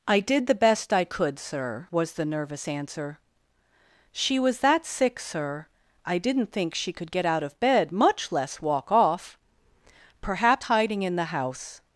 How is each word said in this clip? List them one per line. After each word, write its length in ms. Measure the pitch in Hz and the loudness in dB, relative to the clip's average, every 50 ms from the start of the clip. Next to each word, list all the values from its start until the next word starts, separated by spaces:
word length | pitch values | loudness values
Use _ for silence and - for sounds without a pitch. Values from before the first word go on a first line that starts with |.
| _ | _
"I 120 | - 208 202 | 2 2 2
did 280 | 202 - 269 285 247 | 4 2 2 2 4
the 80 | 247 254 | 2 2
best 360 | 196 233 220 220 - - _ | 4 4 4 4 2 0 _
I 120 | 214 185 180 | 0 0 0
could, 320 | - - - 180 147 139 | -2 -2 -2 -2 -2 -2
sir," 500 | - - - - 139 131 123 113 117 170 _ | -6 -12 -8 -6 -4 -4 -4 -6 -8 -10 _
was 220 | 175 170 165 160 - | -2 -2 -2 -2 -4
the 100 | - 160 | -4 -4
nervous 440 | 151 151 151 147 143 151 139 - | -2 -2 -4 -6 -6 -8 -10 -8
answer. 520 | 170 147 143 147 - - 160 147 143 151 _ _ _ _ _ _ _ _ _ _ _ _ _ _ _ _ _ _ _ | -8 -6 -6 -8 -8 -8 -8 -8 -8 -10 _ _ _ _ _ _ _ _ _ _ _ _ _ _ _ _ _ _ _
"She 280 | _ - - - 269 262 | _ -4 -2 0 0 2
was 200 | 254 262 247 - | 2 2 2 4
that 260 | - 277 311 330 320 | 4 4 4 4 0
sick, 340 | - - - 262 247 - - | -6 0 0 0 0 0 -4
sir, 460 | - - - 165 147 143 143 151 156 _ _ _ _ _ _ _ _ | -12 -8 -6 -4 -4 -4 -6 -8 -10 _ _ _ _ _ _ _ _
I 120 | - 180 | -4 -4
didn't 340 | 180 175 247 269 262 226 - | 0 0 2 2 2 0 0
think 220 | - 208 180 165 - | -2 -4 -2 -2 -2
she 180 | - - 190 | -4 -6 -6
could 200 | 170 - 170 160 | -6 -8 -10 -4
get 140 | - 185 175 | -4 -2 0
out 180 | 170 160 160 147 | 0 0 0 -2
of 160 | 143 - _ | -6 -4 _
bed, 320 | 240 254 269 226 165 - | 2 4 4 4 2 2
much 400 | 165 196 269 294 269 - - - | 2 4 4 4 4 2 -6 -4
less 300 | 170 147 131 131 - - | -2 -2 -2 -4 -8 -6
walk 280 | - 151 147 139 - - | -2 0 0 -2 0 2
off." 460 | 202 233 214 160 160 190 - - - _ _ _ _ _ _ _ _ _ _ - _ _ - _ _ _ | 4 4 4 4 2 -2 -8 -18 -20 _ _ _ _ _ _ _ _ _ _ -20 _ _ -20 _ _ _
"Perhaps 440 | - - 190 175 226 233 262 262 | -8 -6 -2 2 4 4 4 2
hiding 420 | - - 240 220 220 214 214 196 196 | 2 0 2 2 2 0 -2 -2 -2
in 120 | 185 175 | -2 -2
the 100 | 175 165 | -2 -2
house." 560 | 156 170 147 131 131 131 - - - - - _ _ _ | -2 -2 -2 -2 -4 -6 -8 -14 -16 -18 -20 _ _ _